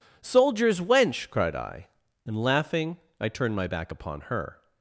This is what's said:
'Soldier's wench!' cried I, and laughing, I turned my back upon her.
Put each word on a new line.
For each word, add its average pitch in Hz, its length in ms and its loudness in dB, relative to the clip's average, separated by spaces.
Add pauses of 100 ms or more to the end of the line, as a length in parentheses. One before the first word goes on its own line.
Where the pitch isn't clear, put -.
(180)
'Soldier's 233 600 4
wench!' 202 500 2
cried 82 260 0
I, 57 320 -10 (380)
and 107 100 -6
laughing, 151 640 -2 (220)
I 110 80 -2
turned 110 280 -2
my 92 100 -2
back 87 280 -6
upon 73 300 -10
her. - 400 -8 (200)